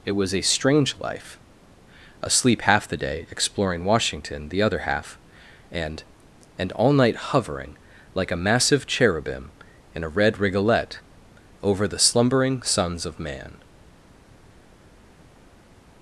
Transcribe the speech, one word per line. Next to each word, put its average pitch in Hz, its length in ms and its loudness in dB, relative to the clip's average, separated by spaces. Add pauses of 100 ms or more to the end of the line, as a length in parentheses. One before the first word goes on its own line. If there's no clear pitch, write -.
It 101 80 -4
was 98 220 0
a 92 80 0
strange 139 580 2
life - 380 -10 (840)
asleep - 380 2
half 104 260 4
the 85 100 -6
day, 71 340 -6
exploring 90 520 -2
Washington 80 680 -2
the 90 120 -2
other 107 180 0
half, - 380 -6 (540)
and 80 320 -8 (540)
and 92 160 -4
all 131 200 4
night 127 220 4
hovering, 76 600 -4 (360)
like 92 160 -2
a 87 80 -2
massive 107 480 2
cherubim, 71 680 0 (420)
in 80 80 -6
a 80 60 -6
red 104 280 2
rigolette, 98 640 0 (640)
over 98 240 0
the 87 120 -6
slumbering 127 640 2
sons 87 440 -2
of 82 140 -8
man. 71 400 -10 (2500)